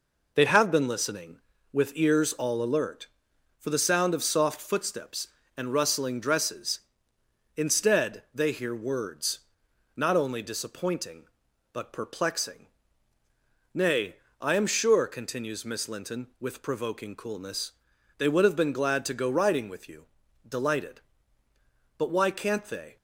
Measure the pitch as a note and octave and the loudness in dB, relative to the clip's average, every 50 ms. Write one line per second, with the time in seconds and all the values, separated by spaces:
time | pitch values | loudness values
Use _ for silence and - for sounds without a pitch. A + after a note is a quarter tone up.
0 | _ _ _ _ _ _ _ D3 D3 C3+ E3+ G#3 A3+ F#3+ D#3 D#3 C#3 B2 A#2 A2 | _ _ _ _ _ _ _ 4 6 8 8 6 6 6 4 2 2 0 -2 -2
1 | - - G#2 F#2+ E2+ E2 E2+ _ _ _ _ _ _ _ - C#3 C#3 C#3 - D#3+ | -4 -4 -6 -10 -12 -16 -20 _ _ _ _ _ _ _ 0 0 0 0 0 2
2 | D#3+ D3+ D3+ D#3 D#3 D3+ - - B2+ B2 A#2+ A#2 A#2 A#2+ C3+ D#3 C3 F2 D#2 - | 4 4 6 4 4 0 -2 -4 -2 -2 0 0 0 0 0 0 0 -2 -6 -14
3 | - _ _ _ _ _ _ _ _ _ _ _ - D#3 D3 D3 - - F3+ F3 | -20 _ _ _ _ _ _ _ _ _ _ _ -4 -2 0 0 2 2 4 4
4 | F3+ F3+ E3 C#3+ - - - D#3 D3+ D3 - - - - - - - - - A2 | 4 2 2 0 -2 0 4 4 4 2 0 -6 -4 -2 -2 -2 -2 -6 -8 -8
5 | - - - - - - _ _ _ _ _ - B2+ B2+ B2 D3 D3 C#3+ - C#3+ | -12 -10 -10 -10 -10 -10 _ _ _ _ _ -8 -4 0 0 2 2 2 0 0
6 | C3+ B2+ B2 A#2+ G#2+ C3+ D#3 D#3 - - - - - - - - _ _ _ _ | -2 -2 -4 -4 0 2 2 2 2 -4 -6 -6 -6 -6 -6 -6 _ _ _ _
7 | _ _ _ _ _ _ _ _ _ _ _ - D#3 D3+ - - - G#3+ G#3+ F3 | _ _ _ _ _ _ _ _ _ _ _ -4 -2 0 0 2 4 4 4 4
8 | B2 G#2 G2 - _ _ _ B2+ D3+ D#3 B2+ - B2 A#2 A#2+ A2+ G#2+ B2+ C3+ B2+ | 2 0 -4 -12 _ _ _ -2 -2 -2 0 -2 -6 -6 -6 -6 -4 -4 -2 -2
9 | A2 F2+ D#2 D2 - - - - _ _ _ _ _ _ _ _ _ _ _ B2+ | -4 -6 -8 -6 -4 -4 -4 -6 _ _ _ _ _ _ _ _ _ _ _ -2
10 | D3 E3 F#3 F3 C#3+ C3 B2+ A#2 G#2 F#2+ A2 - - A2+ - - F3 F3+ F3+ - | 0 4 4 4 2 2 -2 -6 -6 -6 -8 -8 -8 -10 -8 -4 -2 -2 -2 -2
11 | - F#2+ E2 E2 D2+ _ _ _ _ _ _ _ _ _ _ B2 A2 - - - | -6 -10 -12 -18 -20 _ _ _ _ _ _ _ _ _ _ -10 -10 -8 -8 -8
12 | A2 - - - F3 E3 E3 - - - F2 - - _ _ _ _ _ _ _ | -8 -8 -2 -2 -2 0 0 -4 -6 -6 -8 -18 -20 _ _ _ _ _ _ _
13 | _ _ _ _ _ _ _ _ _ _ _ _ _ _ _ D#3+ F#3 F3 D3+ A#2+ | _ _ _ _ _ _ _ _ _ _ _ _ _ _ _ 0 2 4 4 2
14 | G#2 F#2 - _ _ _ _ _ B2 C#3+ E3 G3+ G#3+ F#3 - - - A3+ A3 F3+ | 0 -2 -8 _ _ _ _ _ 0 2 2 2 2 2 0 2 6 6 6 6
15 | B2+ G#2 - B2+ A2+ - - B2+ A2+ A2 A2 G#2 - A#2 A#2 G#2 - - A2 G2+ | 4 0 -4 -10 -10 -8 -8 -8 -8 -6 -8 -8 -8 -8 -6 -6 -6 -6 -8 -10
16 | G2 - A#2 B2 B2 - _ _ B2+ B2+ - - - - C3 G#2 A#2+ A#2 G#2+ - | -8 -8 -8 -8 -8 -12 _ _ -8 -8 -8 -6 -6 -6 -4 -4 -4 -6 -6 -8
17 | A2+ G#2 G2 - - A#2 G#2+ F2+ F#2+ G2 F#2+ - - - _ _ _ _ _ _ | -10 -12 -12 -10 -10 -10 -10 -8 -10 -8 -8 -8 -8 -8 _ _ _ _ _ _
18 | _ _ _ _ C#3 D3 D3 F3 F#3+ G#3 D#3+ D3+ E3 D3 C3 B2+ C#3 C3+ C3+ C3+ | _ _ _ _ 2 4 4 6 4 4 4 4 0 0 0 0 0 0 0 0
19 | C3 - B2+ A#2 B2+ B2+ B2+ E3 G3 G#3+ F3 C3+ A2+ G2+ F2+ - - - D#2 D2+ | -2 -4 -4 -2 -2 0 2 2 2 4 2 2 -2 -6 -12 -14 -14 -18 -18 -20
20 | D#2+ _ _ _ _ _ _ _ _ A#2 C3+ B2 B2+ D3 D3+ C3+ F2+ D#2+ - - | -20 _ _ _ _ _ _ _ _ -8 -6 -2 0 0 0 -2 -4 -8 -16 -20
21 | _ _ _ _ _ _ _ _ _ _ _ _ _ _ _ _ _ _ _ _ | _ _ _ _ _ _ _ _ _ _ _ _ _ _ _ _ _ _ _ _
22 | D#3 D3 E3 F#3 F#3+ F#3+ F#3+ - - G#3 G#3 G#3 G#3 - - F2+ D#2 D2+ - _ | -4 0 2 2 2 2 0 0 -2 0 0 0 -2 -8 -10 -10 -10 -14 -20 _